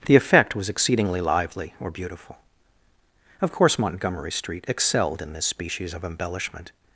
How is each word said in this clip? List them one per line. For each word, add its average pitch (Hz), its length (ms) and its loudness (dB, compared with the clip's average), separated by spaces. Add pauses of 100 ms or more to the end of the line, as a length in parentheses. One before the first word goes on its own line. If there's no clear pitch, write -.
The 143 100 8
effect 135 400 6
was 101 140 -4
exceedingly 101 520 2
lively 85 580 -2
or - 120 -6
beautiful. 90 480 -12 (1000)
Of 185 100 0
course - 280 4
Montgomery 90 520 -4
street - 360 -8
excelled 101 540 0
in 76 120 -10
this 80 120 -4
species 85 480 -6
of 87 100 -8
embellishment. 87 680 -8 (240)